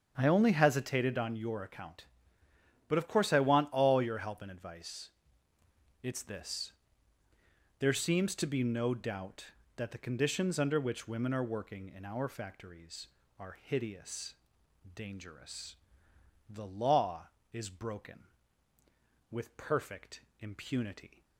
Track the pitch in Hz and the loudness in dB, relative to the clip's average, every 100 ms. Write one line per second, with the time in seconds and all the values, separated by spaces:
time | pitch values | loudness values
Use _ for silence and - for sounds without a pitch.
0 | _ - 135 185 226 156 151 131 - 131 | _ 2 6 8 6 8 6 4 0 0
1 | 127 123 113 113 113 110 95 - 87 87 | 2 0 -2 -4 -4 -4 -8 -12 -14 -14
2 | - _ _ _ _ _ _ _ _ 160 | -20 _ _ _ _ _ _ _ _ 0
3 | 165 220 202 147 135 143 147 131 135 131 | 4 2 6 6 8 6 6 4 6 6
4 | 120 107 101 104 98 90 90 85 - - | 4 -2 -6 -8 -12 -10 -12 -12 -12 -12
5 | - _ _ _ _ _ _ _ _ _ | -14 _ _ _ _ _ _ _ _ _
6 | 127 123 - 98 - - - _ _ _ | -8 -8 -10 -10 -8 -8 -8 _ _ _
7 | _ _ _ _ _ _ _ _ 135 139 | _ _ _ _ _ _ _ _ 2 4
8 | - 175 190 - 156 139 120 117 120 123 | 2 2 2 0 0 2 2 2 0 0
9 | 113 98 95 - - - _ - 117 - | -4 -6 -8 -12 -20 -20 _ -8 -8 -6
10 | - 123 147 - 185 151 143 151 123 117 | -6 0 0 2 0 2 2 2 0 -4
11 | - 113 127 131 120 110 101 101 95 95 | -6 -2 0 0 -2 -4 -6 -12 -12 -12
12 | 101 113 135 - 101 - 92 85 82 - | -8 -6 -6 -6 -10 -10 -18 -18 -16 -16
13 | - _ _ - 95 - - 139 113 92 | -16 _ _ -14 -14 -14 -4 -2 -2 -10
14 | - - - - _ _ _ _ 95 90 | -10 -10 -10 -14 _ _ _ _ -18 -12
15 | 104 98 87 73 - - - - _ - | -10 -10 -12 -16 -14 -12 -12 -16 _ -20
16 | _ - - _ - 107 101 95 123 147 | _ -20 -20 _ -16 -12 -10 -2 4 4
17 | 101 85 87 _ _ 117 104 92 113 104 | 4 -4 -14 _ _ -8 -8 -6 -6 -6
18 | - - - _ _ _ _ _ _ _ | -12 -20 -20 _ _ _ _ _ _ _
19 | _ _ _ 113 - - - 147 - 95 | _ _ _ -8 -8 -14 0 0 0 -14
20 | - - _ _ 107 98 - 131 107 - | -14 -18 _ _ -12 -12 -2 -2 -2 -8
21 | - - _ | -16 -20 _